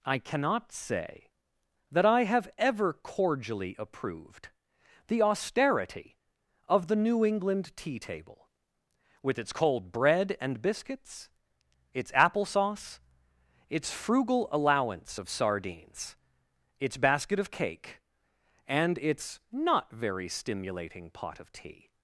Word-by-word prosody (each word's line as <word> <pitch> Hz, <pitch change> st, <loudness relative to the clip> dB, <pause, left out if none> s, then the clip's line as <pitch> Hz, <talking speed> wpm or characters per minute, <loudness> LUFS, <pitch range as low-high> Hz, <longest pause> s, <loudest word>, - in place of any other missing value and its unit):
I 135 Hz, -, +1 dB
cannot 160 Hz, -, -2 dB
say -, -, -6 dB, 0.6 s
that 180 Hz, +4 st, +6 dB
I 240 Hz, +3 st, +7 dB
have 240 Hz, +1 st, +1 dB
ever 210 Hz, -8 st, +2 dB
cordially 115 Hz, -, -3 dB
approved 90 Hz, -6 st, -11 dB, 0.6 s
the 225 Hz, +1 st, +1 dB
austerity 235 Hz, +6 st, +2 dB, 0.5 s
of 200 Hz, -4 st, +4 dB
the 215 Hz, -, +2 dB
New 225 Hz, +1 st, +3 dB
England 195 Hz, -5 st, 0 dB
tea 140 Hz, -8 st, -8 dB
table, 80 Hz, -7 st, -13 dB, 0.7 s
with 135 Hz, -2 st, -1 dB
its 115 Hz, -4 st, -6 dB
cold 125 Hz, -, 0 dB
bread 165 Hz, -, +3 dB
and 130 Hz, -3 st, -4 dB
biscuits, 265 Hz, -, -5 dB, 0.6 s
its -, -, -5 dB
applesauce, 200 Hz, -, +3 dB, 0.7 s
its 160 Hz, 0 st, -2 dB
frugal 250 Hz, 0 st, +1 dB
allowance 140 Hz, -, +1 dB
of -, -, -10 dB
sardines, 95 Hz, -6 st, -3 dB, 0.6 s
its 135 Hz, 0 st, -2 dB
basket 145 Hz, +9 st, +3 dB
of 200 Hz, -, -2 dB
cake, -, -, -6 dB, 0.7 s
and 165 Hz, +6 st, +2 dB
its 150 Hz, 0 st, -3 dB
not 310 Hz, -, +1 dB
very 100 Hz, -5 st, -4 dB
stimulating 90 Hz, -2 st, -7 dB
pot -, -, -11 dB
of -, -, -20 dB
tea. -, -, -18 dB
155 Hz, 115 wpm, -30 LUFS, -, 0.7 s, I